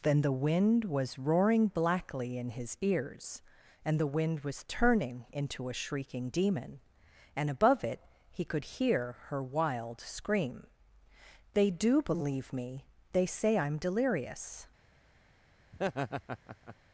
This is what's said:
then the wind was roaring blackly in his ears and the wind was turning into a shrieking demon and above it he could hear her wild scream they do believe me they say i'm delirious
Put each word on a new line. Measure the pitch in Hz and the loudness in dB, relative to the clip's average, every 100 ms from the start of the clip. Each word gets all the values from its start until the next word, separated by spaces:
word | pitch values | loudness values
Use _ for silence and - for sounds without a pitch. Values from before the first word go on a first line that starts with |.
then | 156 147 | 4 4
the | 143 | 4
wind | 131 147 170 208 233 | 2 2 4 4 4
was | 214 139 131 - | 2 -2 -2 -4
roaring | 135 170 202 226 220 | 2 4 6 4 4
blackly | 170 165 180 - 135 123 123 | 2 0 0 -2 -6 -4 -4
in | 120 | -6
his | 117 120 - | -6 -8 -2
ears | 196 170 127 - - - - - - _ | 0 0 -2 -10 -14 -16 -18 -20 -20 _
and | 151 156 | -2 0
the | 151 | 0
wind | 156 160 160 | 0 -2 -2
was | 139 - - | -6 -8 -10
turning | - 240 226 127 123 117 | 4 4 6 0 -8 -10
into | 143 143 - 127 | -6 -6 -6 -8
a | |
shrieking | 120 - 139 135 127 123 | -8 -6 -6 -6 -6 -4
demon | 170 196 160 131 139 _ _ - - - - | 0 2 0 -4 -16 _ _ -20 -20 -12 -4
and | 147 | -2
above | 131 226 269 | 4 4 4
it | 117 127 - _ _ | 0 -6 -14 _ _
he | - | -8
could | 170 156 | -4 -4
hear | - - 254 160 123 120 - | -6 -2 0 2 -2 -10 -8
her | 139 | -6
wild | 131 143 160 123 113 117 | -4 0 0 -2 -6 -10
scream | - - - 208 135 123 - _ - - - - - - - | -12 -10 -2 0 0 -6 -18 _ -20 -20 -20 -20 -20 -20 -2
they | 208 202 | 2 2
do | 170 220 285 | 4 4 4
believe | 285 170 143 135 - | 2 -2 0 -4 -4
me | 131 123 131 - - _ | -8 -8 -12 -16 -20 _
they | 185 185 | 0 0
say | - 220 220 | 0 2 2
i'm | 143 151 | 0 -2
delirious | 180 196 262 175 117 - - - - _ _ _ _ _ _ _ _ _ _ - 190 135 131 139 - 123 - 113 - - _ | -2 0 0 0 -4 -10 -14 -16 -20 _ _ _ _ _ _ _ _ _ _ -4 -4 -2 -4 -6 -8 -12 -12 -20 -20 -20 _